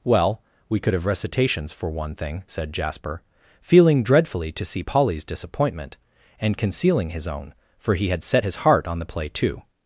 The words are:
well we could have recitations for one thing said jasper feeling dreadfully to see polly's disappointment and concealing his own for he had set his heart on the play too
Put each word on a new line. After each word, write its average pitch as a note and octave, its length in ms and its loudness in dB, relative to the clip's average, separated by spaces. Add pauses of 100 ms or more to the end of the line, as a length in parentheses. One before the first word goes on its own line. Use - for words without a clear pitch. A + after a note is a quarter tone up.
well G#2+ 380 2 (260)
we G#2+ 120 0
could G2 160 2
have E2+ 100 -4
recitations G2 640 -2
for E2 200 -6
one D#2 240 -6
thing E2 320 -8
said D#2 260 -6
jasper D2+ 480 -6 (400)
feeling E3 400 6
dreadfully A2 520 2
to - 120 -6
see - 160 -2
polly's F2+ 460 0
disappointment E2 720 -6 (420)
and G#2+ 160 0
concealing A2 540 0
his E2 180 -8
own C#2+ 260 -8 (240)
for - 180 0
he F#2+ 120 0
had F2 160 0
set A#2+ 220 2
his G2 140 -4
heart C#3 300 2
on E2+ 120 -4
the D#2+ 80 -6
play D#2 240 -8
too D2 320 -2 (220)